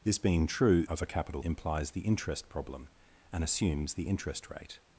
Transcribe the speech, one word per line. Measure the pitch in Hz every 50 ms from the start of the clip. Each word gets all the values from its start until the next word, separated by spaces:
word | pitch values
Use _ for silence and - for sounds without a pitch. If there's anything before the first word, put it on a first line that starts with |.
| _
This | 110 101
being | - - 101 87 85 80
true, | 78 - - 131 117 90 85 80
of | - 82 -
a | 90
capital | - - 87 - - 78 71
implies | 71 85 80 - - 82 78 78 73 -
the | - 90
interest | - 107 110 - - - 76 - - -
problem, | - 76 67 - 67 65 65 - _ _ _ _ _ _ _ _
and | - 85
assumes | 82 78 - - 110 90 76 73 76 73 -
the | -
interest | 80 - 98 90 - - 71 - - -
rate. | - - - - - - _ _ _